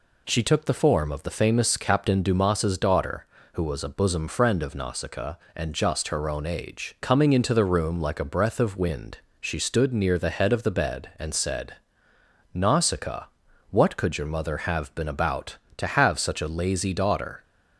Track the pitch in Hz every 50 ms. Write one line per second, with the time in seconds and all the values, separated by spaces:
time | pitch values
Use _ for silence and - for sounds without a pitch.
0 | _ _ _ _ _ - - 123 110 - 156 147 - - 135 - - 151 117 82
1 | 76 73 73 76 - - - - 107 110 117 120 110 - - - - - 101 -
2 | - - 95 98 90 95 92 92 98 101 107 - - 104 95 90 - 98 92 85
3 | 78 - - - - _ _ - - _ - - 82 76 73 71 - 71 - -
4 | 98 98 87 82 78 78 - - 120 120 107 85 76 69 - 69 65 62 - -
5 | - - - 62 58 71 - _ _ - _ - 82 80 76 - 107 90 76 -
6 | - - 80 76 76 78 73 73 76 82 87 - - - - - - - - _
7 | - - 131 139 151 147 139 127 120 - 120 113 104 92 90 85 80 80 85 85
8 | 78 73 - - 82 76 - 87 101 113 - - 123 107 95 98 90 85 78 58
9 | 55 55 - - _ _ _ _ - - - 87 - - - 117 131 135 123 110
10 | 98 92 90 87 90 82 - - 95 104 120 110 107 107 87 85 76 65 64 64
11 | - - - - 78 80 - - - - 67 60 65 - - - _ _ _ _
12 | _ _ _ _ _ _ _ _ _ _ _ 90 90 104 131 175 170 - - -
13 | - - 57 - - - _ _ _ _ _ _ _ _ - 104 151 196 - -
14 | - 90 78 - 73 76 78 80 78 80 73 71 - 87 85 80 76 - _ -
15 | 80 76 71 73 85 80 69 69 - - - - _ _ - - - 92 - 143
16 | 143 107 82 - - - - - 85 78 80 82 87 95 95 90 - 95 90 82
17 | 95 104 92 71 64 - - - _ _ _ _ _ _ _